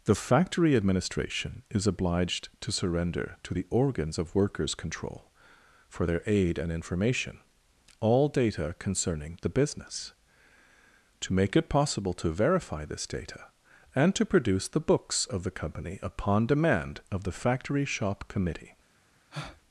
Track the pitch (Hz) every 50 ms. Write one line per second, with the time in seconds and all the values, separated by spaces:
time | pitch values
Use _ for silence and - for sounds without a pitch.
0 | _ - 104 - - - 127 139 180 - - - 170 156 139 113 98 95 92 92
1 | - - - - - - - - - 76 - - - _ - 104 92 107 87 -
2 | 95 87 85 87 90 87 - - - - _ _ - - 98 - - 90 85 85
3 | 87 87 80 - - - - _ - - - 87 90 _ - 117 135 143 127 -
4 | 78 80 78 - 85 - - 98 101 101 - - 80 69 - - - 85 - -
5 | - - - - - _ _ _ - - - _ _ _ _ _ _ _ - -
6 | 90 82 85 85 - 110 104 101 92 85 82 - 80 85 82 82 - - 92 87
7 | 101 120 131 - - - - - _ _ _ _ _ _ _ _ _ - - _
8 | - 110 117 131 147 147 - 147 123 110 - - 78 76 87 _ - 104 92 -
9 | - - 85 76 73 82 85 - - - - 127 143 147 - - - - - -
10 | - - _ _ _ _ _ _ _ _ _ _ _ _ _ _ _ _ _ _
11 | _ _ _ _ - - 98 92 98 101 - - - - - 143 147 - - 113
12 | 98 95 85 - - 85 80 90 107 147 185 175 - - 80 78 76 - - -
13 | - - - 65 - - - - - - _ _ _ _ - - _ - - 131
14 | 143 185 - - 220 - - 180 123 101 95 95 - - - 156 156 - 180 139
15 | - - - - - - 123 92 87 95 - - - 78 - - 78 85 95 -
16 | - 92 - - - 104 101 107 117 117 143 147 160 165 127 85 69 69 76 -
17 | _ _ 104 92 98 95 - - - 123 123 135 - - 143 143 143 139 - -
18 | 110 98 101 - - _ - 110 92 87 76 - - - - _ _ _ _ _
19 | _ _ _ _ _ _ - 151 - - - _ _ _